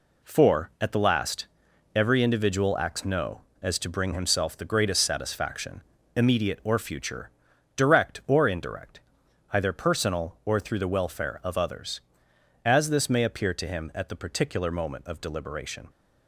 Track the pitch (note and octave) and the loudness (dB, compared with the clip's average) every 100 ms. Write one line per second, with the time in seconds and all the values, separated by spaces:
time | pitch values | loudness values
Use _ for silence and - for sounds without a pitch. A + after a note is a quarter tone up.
0 | _ _ - - B2+ D#2 E2+ _ A2 G#2+ | _ _ -4 6 6 6 -4 _ -4 2
1 | G2+ D#2+ A#1 - - _ _ _ _ G#2+ | 2 2 -2 -8 -12 _ _ _ _ 0
2 | A2 C3 A#2+ A#2 G#2 F#2+ G2 - E2 - | 4 4 4 2 2 2 0 0 -2 -4
3 | G2 F#2 A#1+ A1 _ _ F#2+ F2 F#2 F2+ | -4 -2 -4 -8 _ _ -4 -2 -4 -4
4 | F#2+ F2 F2+ - D#2+ - F2 A2 G#2 F2 | -2 -2 0 0 0 -4 -2 0 2 2
5 | - C#2+ C2 - D2 - - G1+ _ _ | 0 -2 -6 -6 -6 -6 -10 -12 _ _
6 | _ - B2 A#2+ G2+ E2+ G#2+ A2 - D2 | _ 2 4 4 0 -2 0 -2 -2 -8
7 | - B1+ - _ _ _ _ - C3+ D#3 | -8 -10 -12 _ _ _ _ 0 6 6
8 | G2 - - C#3+ C3+ F2 C#2 G1+ G1+ - | 4 -8 2 4 4 0 -6 -10 -14 -20
9 | _ _ _ _ _ G#2 F#2+ - E3+ F3 | _ _ _ _ _ 0 0 0 0 2
10 | G#2 F2 E2+ - - G#2+ - G#2+ F#2 F#2+ | 0 -2 -6 -8 -2 -2 0 -2 0 0
11 | F2+ - C#2+ - F#2 F2+ E2+ - - - | -2 -4 -6 -4 -4 -2 -2 -4 -10 -12
12 | _ _ _ _ _ _ A#2 C3+ D3+ D3 | _ _ _ _ _ _ 4 4 4 0
13 | - B2 A#2 - G2 F2 E2 F2 D#2+ F#2+ | 2 2 0 0 -2 -2 -4 -6 -6 -8
14 | F#2+ F2+ F2 - C#3+ G2+ F2+ E2+ D#2+ C2 | -8 -8 -8 -4 -2 -2 -2 -2 -4 -8
15 | - D#2+ E2 D2+ C#2 D2 - - - _ | -10 -10 -6 -8 -8 -10 -10 -12 -16 _
16 | _ _ | _ _